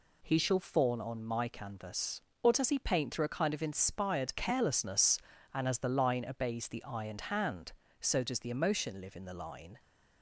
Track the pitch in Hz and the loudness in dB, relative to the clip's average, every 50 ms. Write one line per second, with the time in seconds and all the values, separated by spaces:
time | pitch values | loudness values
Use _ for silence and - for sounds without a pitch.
0 | _ _ _ _ - - 160 160 - - 190 185 - - - 160 135 123 120 117 | _ _ _ _ 0 2 2 2 4 4 2 2 2 2 4 4 6 6 4 0
1 | 101 113 117 113 110 113 113 117 120 - - - 107 101 98 95 - 90 - - | -2 -4 -4 -4 -4 -2 0 0 0 -2 -4 -8 -10 -10 -10 -10 -10 -6 -6 -4
2 | - - - - _ _ _ _ - 233 233 - 262 - 294 269 _ - 180 165 | -4 -4 -6 -10 _ _ _ _ 4 4 6 6 2 2 0 0 _ 4 4 4
3 | 147 117 - - 151 151 - - 170 151 151 143 160 151 147 - - - - - | 2 0 0 0 0 0 2 0 0 0 2 0 -2 -2 0 0 0 0 0 -2
4 | 202 196 185 143 131 123 - - - - 247 262 240 156 - - - 101 95 - | -2 0 0 0 0 -2 -4 -4 -2 0 2 2 2 2 2 0 -2 0 2 4
5 | - - - - - - - - - _ - 139 127 131 127 - - 127 131 139 | 4 4 4 0 -4 -16 -20 -20 -20 _ -4 -2 0 0 0 0 0 0 2 4
6 | 135 127 123 123 120 - 127 _ 131 123 117 117 - - - 117 - 135 131 113 | 4 4 2 0 -2 -6 -4 _ -2 -2 -2 -4 -6 -6 -8 -8 -8 -6 -6 -4
7 | 107 107 107 104 - - 202 208 208 156 101 85 78 - - - _ _ _ _ | -4 -4 -6 -8 -6 -2 -2 0 0 -2 -2 -6 -10 -14 -16 -18 _ _ _ _
8 | - - - 135 123 117 131 - - 120 120 131 160 190 208 - - 123 95 95 | -4 0 0 0 0 0 -4 -4 -4 -4 0 2 2 2 2 0 -2 -4 -6 -8
9 | 92 95 - 90 95 92 90 - 160 - 147 - - 87 110 - _ _ _ _ | -10 -10 -10 -10 -8 -8 -8 -6 -8 -8 -10 -12 -14 -16 -16 -18 _ _ _ _
10 | _ _ _ _ | _ _ _ _